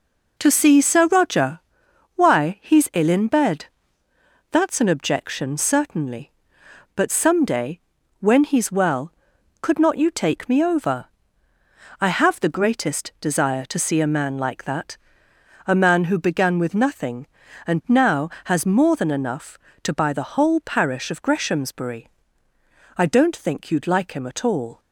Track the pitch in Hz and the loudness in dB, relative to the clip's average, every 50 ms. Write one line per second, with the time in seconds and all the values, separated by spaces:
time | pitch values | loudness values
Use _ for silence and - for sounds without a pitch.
0 | _ _ _ _ _ _ _ _ - 302 - - - 302 285 285 277 - - 339 | _ _ _ _ _ _ _ _ 2 2 2 4 4 6 6 6 4 4 2 2
1 | 330 330 381 370 359 - - 170 135 131 160 - _ _ _ _ _ _ _ _ | 4 4 4 2 2 2 0 0 0 0 -4 -12 _ _ _ _ _ _ _ _
2 | _ _ _ - 349 330 240 160 147 160 196 _ _ - 311 311 294 - - 180 | _ _ _ 2 4 4 4 4 2 -2 -4 _ _ 2 4 4 4 2 -2 0
3 | 156 156 170 190 214 220 - 302 294 220 156 - - _ _ _ _ _ _ _ | 2 2 2 2 0 0 2 2 2 0 -2 -4 -10 _ _ _ _ _ _ _
4 | _ _ _ _ _ _ _ _ _ _ - - 381 - - - 254 196 165 135 | _ _ _ _ _ _ _ _ _ _ 0 0 0 0 -2 -2 0 0 0 -2
5 | - - 147 - _ - - - 151 131 143 151 - - 277 285 294 _ _ 175 | -2 -4 -4 -4 _ -10 -8 -8 -6 -6 -4 -4 -2 0 0 -2 -2 _ _ -6
6 | 147 127 120 117 131 _ _ _ _ _ _ _ _ - - - _ _ _ - | -6 -6 -8 -12 -14 _ _ _ _ _ _ _ _ -20 -20 -20 _ _ _ -4
7 | - - - - - 311 359 349 285 - 135 120 120 131 175 _ _ _ _ _ | -2 -2 -2 0 2 2 2 2 0 0 -2 -4 -4 -6 -10 _ _ _ _ _
8 | _ _ _ _ 185 202 233 277 294 - 285 247 202 - 180 196 190 170 143 123 | _ _ _ _ 0 2 4 4 4 2 0 0 0 0 -2 0 0 0 0 -2
9 | 139 170 _ _ _ _ _ _ _ _ _ _ - - 311 - 311 320 - - | -6 -10 _ _ _ _ _ _ _ _ _ _ -4 -2 0 2 2 2 2 0
10 | 294 339 _ - - 160 151 - - - 247 277 320 349 349 302 - 143 131 127 | -2 -2 _ -2 -2 -2 -2 -2 -2 -2 0 0 2 0 -2 -2 -2 -4 -4 -4
11 | - _ _ _ _ _ _ _ _ _ _ _ _ _ _ _ - - - _ | -8 _ _ _ _ _ _ _ _ _ _ _ _ _ _ _ -20 -20 -6 _
12 | 196 190 170 - 285 359 359 - - 165 - 185 202 220 226 - - - 180 - | -2 -2 0 2 2 0 2 0 -4 -4 -2 0 -2 -2 -2 -2 -6 -6 -6 -6
13 | - - _ _ - 156 143 - 147 135 131 131 131 - - 127 - - 165 156 | -10 -12 _ _ -6 -4 0 0 0 0 -2 -4 -6 -8 -6 -6 -4 -2 0 0
14 | 156 151 151 151 143 139 135 135 135 131 - - - 147 135 160 - - - _ | 0 0 0 -2 -2 -4 -4 -6 -6 -6 -6 -8 -8 -8 -8 -8 -8 -12 -20 _
15 | _ _ _ _ _ _ _ _ _ _ _ _ _ - 185 185 190 180 175 175 | _ _ _ _ _ _ _ _ _ _ _ _ _ 0 2 4 4 4 4 2
16 | 175 165 202 180 - 180 170 - 190 180 180 175 170 170 - 208 254 277 - - | 2 0 -2 -2 -2 -2 0 0 0 0 0 0 -2 -2 0 0 -2 -2 -2 -6
17 | - 127 120 120 139 _ _ _ _ - - - - - 170 160 _ - 240 262 | -8 -8 -8 -10 -14 _ _ _ _ -20 -20 -14 -4 -4 -4 -4 _ 2 2 4
18 | 262 226 160 139 147 170 - - _ - 185 175 - 190 190 240 302 330 330 - | 4 2 2 0 -2 -6 -10 -14 _ -2 -2 -2 0 0 2 4 4 2 2 0
19 | 196 156 143 139 135 123 123 143 - - - _ _ _ _ _ _ - - - | 0 -2 -2 -2 -2 -4 -6 -8 -10 -18 -20 _ _ _ _ _ _ -6 -2 0
20 | 160 147 143 147 135 - - - 294 320 330 320 _ - - 233 180 139 127 - | 0 0 0 -4 -8 -4 0 0 2 2 2 -2 _ -2 -2 0 0 0 -2 -6
21 | - - 180 - - - 294 - - - 180 147 135 - - - 131 123 120 113 | -8 -10 -10 -6 -2 -2 -2 -2 -2 -4 -4 -4 -4 -6 -8 -10 -10 -8 -8 -12
22 | - _ _ _ _ _ _ _ _ _ _ _ _ _ _ _ _ _ _ - | -16 _ _ _ _ _ _ _ _ _ _ _ _ _ _ _ _ _ _ -2
23 | 180 - - 240 302 349 320 - - 175 143 - - - 165 147 - 170 180 190 | 0 4 4 4 4 4 0 -4 -6 -6 -6 -6 -4 -4 -4 -2 0 0 -2 -2
24 | 185 - - 147 127 123 - - - 240 208 147 120 113 - _ _ _ | -2 -4 -10 -10 -10 -8 -10 -4 -2 -2 -2 -2 -6 -8 -12 _ _ _